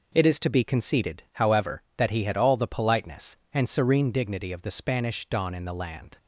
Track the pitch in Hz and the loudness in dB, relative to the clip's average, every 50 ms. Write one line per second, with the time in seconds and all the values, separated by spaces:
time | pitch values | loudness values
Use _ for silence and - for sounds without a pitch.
0 | _ _ - 165 151 160 143 - - 151 113 127 117 - 135 123 - - - 127 | _ _ 2 4 4 4 4 2 0 2 2 2 2 2 0 0 0 0 0 0
1 | 101 85 80 - - _ _ - 113 107 107 107 98 - 71 - _ _ _ - | 0 -2 -8 -10 -18 _ _ 0 2 4 4 4 2 -2 -8 -8 _ _ _ -2
2 | 123 104 104 113 101 104 95 - 117 135 135 110 117 - - - 110 110 113 113 | 0 0 2 0 0 0 0 2 2 2 4 2 0 -4 -2 -2 2 2 2 2
3 | - 85 71 - - - - _ _ _ - 143 127 - - - 131 123 135 139 | 0 -6 -14 -12 -12 -12 -12 _ _ _ -2 0 0 0 0 0 2 4 4 4
4 | 143 131 107 131 120 98 101 92 98 90 90 87 - 104 - 107 - - 131 123 | 2 0 0 -2 -2 -2 -4 -6 -6 -6 -8 -6 -6 -6 -6 -4 -2 -2 -2 -2
5 | 120 117 110 - - _ - 104 95 90 90 90 90 87 87 90 90 85 80 80 | -2 -2 -4 -6 -6 _ -2 -2 -2 -4 -6 -6 -6 -6 -6 -6 -6 -8 -8 -14
6 | - - - _ _ | -16 -18 -20 _ _